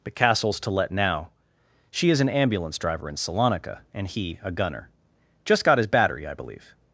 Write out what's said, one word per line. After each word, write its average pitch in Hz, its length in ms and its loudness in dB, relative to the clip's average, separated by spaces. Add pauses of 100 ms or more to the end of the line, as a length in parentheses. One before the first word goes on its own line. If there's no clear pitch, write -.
But - 120 -12
Castle's 113 460 2
to 107 100 -4
let 95 220 0
now; 92 380 0 (600)
she 175 200 2
is 147 100 4
an 131 100 2
ambulance 104 480 0
driver 80 320 -4
in 73 60 -10
Salonika, 98 640 -2 (140)
and 98 140 -6
he 87 340 -6
a 95 100 -6
gunner 85 380 -4 (600)
just 208 140 4
got 147 140 6
his 110 100 0
battery, 76 400 2
I 73 80 -10
believe. 55 400 -16 (180)